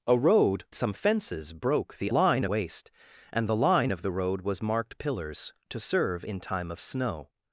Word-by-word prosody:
A 125 0 +7
road 130 - +5
some 120 -5 0
fences 105 - -1
broke 80 - -1
the - - -2
line - - +4
waste, 100 -4 -2 0.4
and 115 -1 0
the 110 - +2
line 120 +3 +4
of 85 -3 -5
the 95 - -1
road 95 +1 -2
was 100 0 -3
marked 110 +1 -2
pillars, 85 - -5 0.2
to - - -5
serve 90 -1 0
in 100 -3 -6
time 90 -2 -4
of 85 - -8
snow. 120 - -2
100 Hz, 185 wpm, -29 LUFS, 90-120 Hz, 0.4 s, A